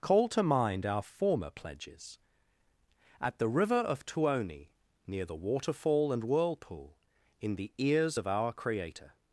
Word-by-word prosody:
"Call 210 +6 +6
to 220 - +3
mind 120 - +2
our 100 0 -1
former 195 - 0
pledges, - - -13 1.0
At - - -3
the 115 - +1
river 200 - +3
of 150 - 0
Tuoni, 120 - -1 0.4
Near 95 0 -4
the 85 - -9
waterfall 150 - +1
and 120 -3 -1
whirlpool, 140 - -2 0.4
In 105 -1 -3
the 100 +2 -8
ears 155 +4 +3
of - - -3
our 110 +4 0
Creator. 105 -10 -6
125 Hz, 140 wpm, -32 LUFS, 100-160 Hz, 1.0 s, Call